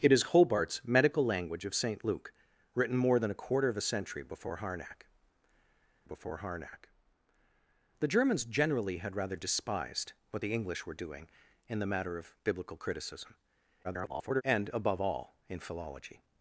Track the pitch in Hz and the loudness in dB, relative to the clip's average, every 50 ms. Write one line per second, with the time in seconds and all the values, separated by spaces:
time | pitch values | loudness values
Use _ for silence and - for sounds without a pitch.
0 | - 135 135 127 - - - 170 175 120 110 90 82 - - - - 117 120 127 | 10 8 8 8 6 6 8 8 8 10 6 2 2 0 -4 -10 -2 4 6 6
1 | 139 151 - 156 135 117 101 90 90 80 82 85 95 101 - - - 117 104 - | 6 6 4 4 2 4 2 0 0 -4 -6 -4 -4 -4 -2 -2 -2 -2 -2 -2
2 | - 110 92 - _ - _ _ _ _ _ _ _ _ _ 123 123 113 127 127 | 0 0 0 -2 _ -16 _ _ _ _ _ _ _ _ _ 0 0 2 2 2
3 | 127 127 123 120 110 104 98 - - - 131 135 135 127 110 104 - - 120 104 | 4 4 4 4 4 0 -2 -4 -4 -2 0 2 2 2 0 0 -2 -2 -2 -2
4 | - - - 71 69 - 82 - - 92 85 - 104 95 90 85 - - - _ | -4 -6 -8 -10 -10 -10 -12 -10 -8 -8 -6 -6 -6 -6 -6 -6 -8 -12 -14 _
5 | - _ _ _ _ _ _ _ _ _ _ _ _ _ _ _ _ _ _ _ | -20 _ _ _ _ _ _ _ _ _ _ _ _ _ _ _ _ _ _ _
6 | _ - - - - - 80 85 101 95 87 85 71 - - - - _ _ _ | _ -16 -16 -10 -8 -10 -8 -6 -6 -6 -6 -6 -8 -12 -14 -18 -20 _ _ _
7 | _ _ _ _ _ _ _ _ _ _ _ _ _ _ _ _ _ _ _ _ | _ _ _ _ _ _ _ _ _ _ _ _ _ _ _ _ _ _ _ _
8 | 156 143 147 226 269 269 170 131 117 120 104 139 147 160 147 123 104 98 90 85 | -2 2 2 4 4 4 2 0 -2 -2 0 0 2 2 2 0 0 -2 -4 -4
9 | 95 101 92 101 95 95 95 85 - 92 - - - 113 104 90 69 62 - - | -6 -6 -4 -4 -4 -4 -4 -6 -4 -4 -4 -4 -4 -4 -4 -4 -4 -6 -8 -10
10 | - - - _ _ _ - 107 - 101 110 117 107 90 85 - - 85 80 80 | -10 -10 -14 _ _ _ -8 -6 -4 -2 -2 -2 -2 -4 -6 -6 -6 -10 -8 -8
11 | 90 78 73 71 80 - _ - - _ _ _ _ - 117 107 101 98 101 95 | -8 -10 -10 -12 -14 -20 _ -20 -20 _ _ _ _ -6 -4 -2 -2 0 -2 -2
12 | 92 90 87 85 82 - - _ _ 110 92 90 87 - 82 - - - 82 78 | -4 -4 -6 -8 -10 -12 -20 _ _ -2 -2 -2 -6 -10 -12 -8 -6 -6 -4 -4
13 | - - 76 69 - - - _ _ _ _ _ _ _ _ _ _ 92 90 90 | -6 -10 -10 -12 -14 -16 -18 _ _ _ _ _ _ _ _ _ _ -8 -6 -6
14 | 92 - - - - - 131 131 - 135 123 104 101 104 - 117 98 104 98 90 | -6 -6 -6 -8 -4 -2 -2 0 2 2 0 0 0 -2 -4 -2 0 0 0 0
15 | 95 98 78 64 65 - _ _ _ _ 95 85 - - 85 85 82 78 69 67 | -2 -2 -2 -4 -8 -12 _ _ _ _ -10 -10 -8 -8 -8 -8 -8 -10 -12 -14
16 | - - - - _ _ _ _ | -16 -18 -20 -20 _ _ _ _